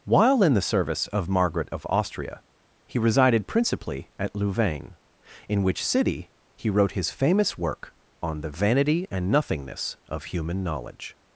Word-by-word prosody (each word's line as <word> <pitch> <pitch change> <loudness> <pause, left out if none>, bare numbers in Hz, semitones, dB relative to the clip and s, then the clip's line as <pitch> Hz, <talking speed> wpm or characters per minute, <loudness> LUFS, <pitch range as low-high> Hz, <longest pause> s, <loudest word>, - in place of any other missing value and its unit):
While 250 +3 +5
in 160 -10 +6
the 100 - +2
service - - 0
of 100 -4 -3
Margaret 90 -4 +1
of - - -7
Austria, - - -3 0.5
he - - -4
resided 115 -1 +4
principally 225 - -2
at 100 +2 -4
Louvain, 100 -5 -1 0.5
in 105 -1 +1
which 95 -1 0
city - - 0 0.2
he 110 - -2
wrote 100 -1 +3
his 90 -3 -1
famous 185 +9 +2
work 85 -3 -5 0.3
on 80 -2 -4
the 80 - -5
Vanity 135 - +2
and 95 -1 -2
Nothingness 80 - -1
of - - -6
Human 85 +2 -4
Knowledge. 75 -8 -7
100 Hz, 155 wpm, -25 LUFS, 85-130 Hz, 0.5 s, in